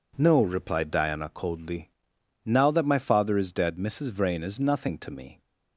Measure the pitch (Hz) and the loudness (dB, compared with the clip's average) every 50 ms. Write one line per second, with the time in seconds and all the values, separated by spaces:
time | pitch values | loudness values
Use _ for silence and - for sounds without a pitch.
0 | _ _ - - 143 170 160 135 110 87 90 92 - - 85 80 80 76 78 80 | _ _ -2 2 4 6 6 6 4 2 0 -4 -2 -2 -2 -2 0 0 0 0
1 | 78 78 76 76 76 76 _ - - 87 85 82 82 80 87 82 82 _ _ _ | 0 0 -2 -4 -6 -8 _ -6 -4 -4 -4 -6 -6 -8 -8 -8 -8 _ _ _
2 | _ _ _ _ _ _ _ _ _ 107 113 131 139 147 151 165 147 147 143 135 | _ _ _ _ _ _ _ _ _ 0 2 4 4 4 2 2 2 2 0 0
3 | - - 117 107 104 107 104 101 98 92 - - 90 85 82 85 95 110 - - | 2 2 4 4 4 2 2 0 0 -2 0 0 0 0 0 -2 -4 -4 -4 -4
4 | 147 127 98 98 101 90 87 82 80 95 101 120 139 143 143 143 - - 80 - | -6 -6 -2 -2 0 0 0 -2 -4 -6 -4 -2 -2 -2 -2 -2 -2 -6 -6 -6
5 | - - 73 65 65 65 - _ _ _ _ _ _ _ _ | -10 -12 -12 -12 -14 -16 -20 _ _ _ _ _ _ _ _